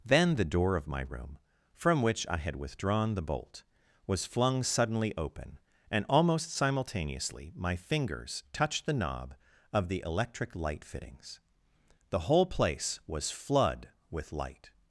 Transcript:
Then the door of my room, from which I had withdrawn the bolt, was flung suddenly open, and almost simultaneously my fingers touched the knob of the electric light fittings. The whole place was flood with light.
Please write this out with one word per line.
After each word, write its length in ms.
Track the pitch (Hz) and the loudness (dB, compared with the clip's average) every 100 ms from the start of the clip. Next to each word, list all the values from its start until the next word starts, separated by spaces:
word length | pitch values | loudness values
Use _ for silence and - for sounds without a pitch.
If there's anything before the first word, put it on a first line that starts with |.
Then 320 | 113 143 180 | 6 6 6
the 100 | 147 | 4
door 300 | 82 87 92 | 2 4 4
of 120 | 90 73 | 2 0
my 140 | 69 | -6
room, 360 | 65 64 67 71 _ _ _ | -6 -10 -12 -14 _ _ _
from 280 | _ 170 160 | _ 2 4
which 240 | 113 110 - | 4 2 -2
I 100 | 82 | -2
had 180 | 76 | -4
withdrawn 580 | 67 69 - 98 107 110 | -6 -8 -2 0 2 2
the 80 | 98 | -2
bolt, 420 | 78 67 - - _ _ _ _ - | -2 -4 -4 -18 _ _ _ _ -2
was 180 | 95 | -2
flung 380 | - 120 127 131 | 0 2 2 2
suddenly 500 | 123 - 117 113 110 - | 0 2 2 2 0 -2
open, 420 | 76 - 62 71 _ _ _ | -6 -6 -14 -16 _ _ _
and 160 | 107 98 | -2 4
almost 420 | 143 170 160 - | 6 6 2 -2
simultaneously 1000 | - 135 135 131 - 73 65 - - 73 | 0 0 0 -2 -4 -4 -4 -8 -8 -14
my 200 | - 90 | -4 -2
fingers 680 | 90 - 156 127 62 58 - - | -2 -2 -2 0 -4 -8 -12 -10
touched 340 | - 151 - | -2 0 0
the 80 | - | -2
knob 420 | 143 80 64 65 - _ _ _ | 0 0 -4 -8 -14 _ _ _
of 160 | 107 90 | 0 0
the 160 | 95 | -2
electric 500 | 82 85 120 - 120 | 0 -2 -2 -4 -8
light 280 | 92 76 73 | -2 -4 -4
fittings. 560 | - 67 58 65 - - _ _ _ _ _ _ _ | -8 -10 -10 -16 -18 -18 _ _ _ _ _ _ _
The 100 | 98 | -4
whole 260 | 85 160 | 4 4
place 540 | 185 - 101 65 - - - | 4 2 2 2 -6 -6 -6
was 240 | 80 - | -4 -4
flood 580 | - - 139 104 62 - _ _ | -8 0 4 4 0 -10 _ _
with 240 | 80 - | -8 -6
light. 380 | 76 65 69 - _ _ | -6 -6 -10 -20 _ _